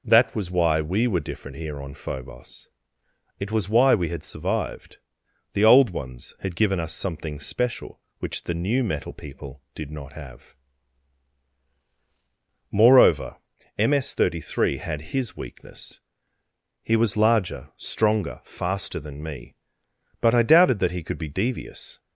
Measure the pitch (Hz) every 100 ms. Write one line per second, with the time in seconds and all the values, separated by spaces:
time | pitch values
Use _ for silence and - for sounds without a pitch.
0 | 110 113 - 110 90 90 85 80 78 98
1 | 123 92 73 69 69 67 80 71 69 69
2 | - 67 64 62 - - - _ _ _
3 | _ _ _ _ 98 110 95 110 135 110
4 | 85 85 - - 87 110 67 57 - -
5 | _ _ _ _ _ 101 107 131 123 82
6 | 64 62 - - 98 85 104 92 80 -
7 | 92 80 80 73 - - 123 - - -
8 | _ _ 87 - - 85 90 127 113 73
9 | 87 78 76 65 71 65 _ - 71 76
10 | 69 80 67 60 - _ _ _ _ _
11 | _ _ _ _ _ _ _ _ _ _
12 | _ _ _ _ _ _ _ 101 117 131
13 | 101 73 62 - _ _ _ - 113 143
14 | - - 95 82 - - 95 67 92 76
15 | 80 135 120 - 62 _ - - - -
16 | _ _ _ _ _ _ _ _ - 113
17 | 113 107 110 113 92 67 67 _ - -
18 | 107 110 78 60 - - 90 95 - 82
19 | 73 71 78 69 58 _ _ _ _ _
20 | _ _ 113 120 113 160 175 107 90 87
21 | 80 80 78 80 117 107 57 - - -
22 | _